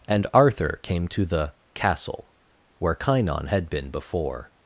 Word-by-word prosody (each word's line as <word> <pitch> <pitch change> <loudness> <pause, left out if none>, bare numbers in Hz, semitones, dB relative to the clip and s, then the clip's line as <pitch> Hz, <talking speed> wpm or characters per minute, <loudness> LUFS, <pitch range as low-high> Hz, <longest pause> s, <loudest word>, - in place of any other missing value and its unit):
And 105 -1 +2
Arthur 135 +2 +5
came 85 -2 -2
to 100 +2 0
the 75 -3 -2 0.2
Castle, - - -2 0.5
where 85 -1 +1
Kynon 120 - +1
had 95 -5 0
been 70 -3 -5
before. - - -5
95 Hz, 140 wpm, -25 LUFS, 80-105 Hz, 0.5 s, Arthur